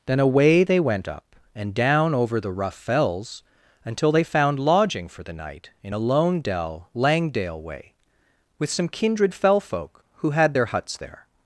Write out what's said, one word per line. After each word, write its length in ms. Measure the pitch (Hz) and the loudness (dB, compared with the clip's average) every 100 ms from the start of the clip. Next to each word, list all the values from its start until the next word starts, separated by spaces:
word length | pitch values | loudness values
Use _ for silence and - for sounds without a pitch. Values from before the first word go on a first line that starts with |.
Then 140 | - 131 | -2 2
away 440 | 135 135 147 165 | 4 6 6 6
they 160 | 180 185 | 4 2
went 280 | 143 101 85 | 2 -2 -4
up 280 | 76 _ - _ | -12 _ -20 _
and 180 | 104 104 | -10 -6
down 420 | 104 127 151 160 | 0 2 2 2
over 240 | 135 117 113 | 0 0 -2
the 120 | 101 | -4
rough 240 | 92 95 | -4 -6
fells, 680 | - - 127 127 87 117 - _ _ _ _ | -6 -2 0 0 -2 -10 -16 _ _ _ _
until 280 | - 113 156 | -10 0 2
they 120 | 156 | 2
found 360 | 165 151 143 139 | 2 0 0 0
lodging 480 | 139 180 214 - 85 | 2 2 2 -2 -10
for 160 | - | -14
the 100 | 85 | -14
night 380 | 82 78 71 - _ | -10 -12 -14 -20 _
in 140 | 101 | -8
a 60 | 104 | -4
lone 420 | 113 139 170 180 | 0 2 2 0
dell 480 | 127 90 82 80 - | -2 -4 -4 -8 -12
Langdale 680 | 120 135 160 165 123 90 80 | -2 0 2 0 -4 -6 -8
way, 320 | 80 71 - _ _ _ _ _ _ _ | -10 -12 -14 _ _ _ _ _ _ _
with 100 | 147 | -6
some 200 | - 170 | -4 -4
kindred 440 | - 220 220 196 | -2 -2 2 0
fell 280 | - 196 202 | 2 2 2
folk 420 | - 87 76 - _ | 0 -8 -8 -18 _
who 160 | _ 160 | _ -2
had 260 | 151 156 | 2 2
their 120 | 135 117 | 2 0
huts 300 | 92 - - | -2 -4 -14
there. 300 | 131 - _ _ | -14 -16 _ _